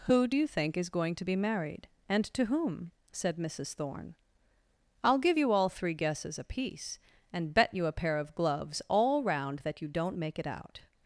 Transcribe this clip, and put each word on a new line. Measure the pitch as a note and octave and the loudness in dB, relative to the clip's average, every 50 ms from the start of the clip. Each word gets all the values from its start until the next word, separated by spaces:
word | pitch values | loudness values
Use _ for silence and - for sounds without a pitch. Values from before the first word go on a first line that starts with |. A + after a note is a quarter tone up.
| - | 6
"Who | - B3+ B3 B3 | 6 6 6 6
do | A#3+ C4+ | 4 2
you | - D#4 | 0 0
think | D4 - F3 D3+ D#3 D#3 | 0 0 0 0 0 0
is | F#3 F3 F3 | -2 -4 -2
going | - F3 E3 E3 E3+ | 0 0 0 0 -2
to | - F#3 | -4 -2
be | F#3 F#3 | -2 0
married, | F#3+ G3+ G#3+ A3+ G3 D#3+ D3 E3 - - - _ _ _ | 0 0 0 0 -2 -4 -4 -6 -10 -14 -18 _ _ _
and | - F#3+ G#3+ G3+ | 0 2 2 2
to | - - - B3+ | 0 0 0 2
whom?" | G3+ C4 D#4+ E4+ A#3+ D3+ - - E3+ _ _ _ _ | 2 2 0 0 -2 -2 -4 -8 -12 _ _ _ _
said | - - - F3+ E3 | -10 -2 -2 -2 -2
Missus | E3+ E3 D#3 - - C#3 - - | -2 -4 -6 -4 -8 -10 -10 -6
Thorne. | - D3+ C#3 - - - - E3 _ _ _ _ _ _ _ _ _ _ _ _ _ _ _ _ _ | -6 -6 -6 -6 -10 -12 -14 -16 _ _ _ _ _ _ _ _ _ _ _ _ _ _ _ _ _
"I'll | - B3 C4 | 4 4 4
give | C#4 C4 F4 E4+ D#4 | 6 4 4 4 4
you | D4 B3 | 4 4
all | G#3 G3 F#3+ F#3 | 6 4 4 2
three | - - F#3+ F3 E3 | 0 -2 -2 -2 0
guesses | D#3 D#3+ D#3 D3+ - - - D#3 - | 0 0 0 0 -2 -6 -10 -10 -10
apiece, | - - - B3+ C4 - - - - - - - _ _ _ _ _ _ | -10 -8 -6 -6 -6 -6 -8 -10 -12 -12 -12 -14 _ _ _ _ _ _
and | - F3 E3 D3+ D3+ | -6 -4 -4 2 4
bet | A3+ - - | 4 4 4
you | - F#3+ E3+ | 2 -2 -2
a | D#3 | -2
pair | D3+ - F3 E3 D3+ D3+ | -2 -2 -2 0 0 0
of | D3 D3+ - | -2 -4 -2
gloves | - E3+ D#3+ C#3+ D3 D3 D3 D3 - - - | 0 2 2 2 0 -4 -8 -8 -10 -4 0
all | - G#3 A3+ C4 C#4+ D4 | 2 2 4 4 2 2
round | C4+ G3+ D#3 C#3+ C#3 C#3 C#3 C#3+ | 0 0 0 0 -2 -4 -6 -4
that | - D#3 D3 - | -6 -6 -6 -6
you | D#3+ D3 | -8 -4
don't | D3 F3 E3 F#3 F#3 F3+ | -4 -2 -2 -2 -2 -4
make | D#3+ D#3 - - | -6 -4 -6 -6
it | D#3+ | -6
out." | D3 B2+ - - - _ - - _ _ _ _ | -6 -8 -8 -12 -16 _ -20 -20 _ _ _ _